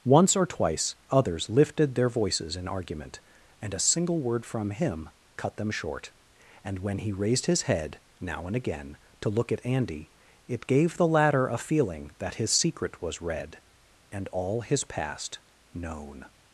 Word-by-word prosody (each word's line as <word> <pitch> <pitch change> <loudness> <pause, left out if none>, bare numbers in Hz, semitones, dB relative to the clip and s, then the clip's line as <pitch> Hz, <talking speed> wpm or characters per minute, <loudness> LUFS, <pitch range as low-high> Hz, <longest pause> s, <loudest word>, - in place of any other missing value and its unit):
Once 155 +10 +8
or 185 -2 +3
twice 80 - 0 0.2
others 90 -13 +2
lifted 150 -1 +4
their 125 0 +3
voices 95 -8 0
in 90 0 -8
argument, 85 -8 -8 0.4
and 100 -2 -6
a - - -8
single 170 0 +4
word 120 -4 -1
from 105 -3 -5
him 80 -5 -3 0.3
cut - - -6
them 105 - -3
short. 105 - -6 0.5
And 95 -1 -7
when 100 0 -4
he 110 - -4
raised 105 +6 +1
his 175 0 +3
head, 75 -2 -2 0.2
now 85 -1 -7
and 105 - -4
again, 75 - -5 0.2
to - - 0
look 115 +2 -1
at - - -2
Andy, 120 - -2 0.4
it 120 -2 -7
gave 150 +5 +4
the 175 - +4
latter 150 -5 +5
a 120 - -2
feeling 95 - -1
that - - -6
his - - -1
secret - - +2
was - - -6
read - - -7 0.5
and 100 -2 -8
all 95 +6 -3
his 130 +5 0
past - - -6 0.3
known. 75 -5 -11
105 Hz, 170 wpm, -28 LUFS, 85-130 Hz, 0.5 s, Once